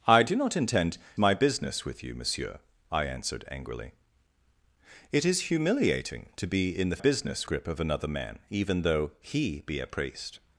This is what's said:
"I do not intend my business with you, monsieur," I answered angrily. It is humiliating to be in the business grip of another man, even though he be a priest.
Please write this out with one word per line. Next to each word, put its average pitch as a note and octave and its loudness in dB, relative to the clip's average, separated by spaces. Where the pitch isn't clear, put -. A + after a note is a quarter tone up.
"I A#2 10
do E3 2
not B3+ 0
intend G2+ 2
my G2+ 6
business A2+ 0
with C2 -8
you, B1 -8
monsieur," A#1+ -6
I D2+ 0
answered B1+ -8
angrily. A#1+ -10
It D3 2
is F3+ 2
humiliating D#3 0
to G2 -4
be F#2 2
in F#2 0
the F2 0
business - -2
grip - -4
of D#2+ -4
another D#2 0
man, C2+ -6
even G2 0
though D#2 2
he G2+ -4
be C#2+ -2
a C2 -4
priest. - -8